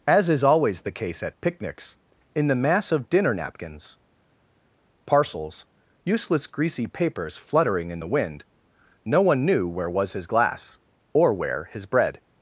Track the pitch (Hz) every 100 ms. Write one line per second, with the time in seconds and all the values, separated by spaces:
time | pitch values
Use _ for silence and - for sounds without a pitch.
0 | - 180 170 147 139 160 127 90 101 90
1 | 95 82 82 _ 175 175 92 - - -
2 | _ _ _ 156 147 127 139 180 - 151
3 | 127 180 175 98 80 - 82 78 - -
4 | _ _ _ _ _ _ _ _ _ _
5 | - 143 147 82 78 - - _ _ _
6 | - 220 - 160 - - 160 - 113 -
7 | 170 104 80 - - 147 143 95 85 85
8 | 82 139 92 73 - _ _ _ _ _
9 | 110 151 196 135 147 156 87 87 87 90
10 | 98 101 85 113 117 - - - _ _
11 | _ 147 165 98 73 65 - 107 98 127
12 | 90 - _ _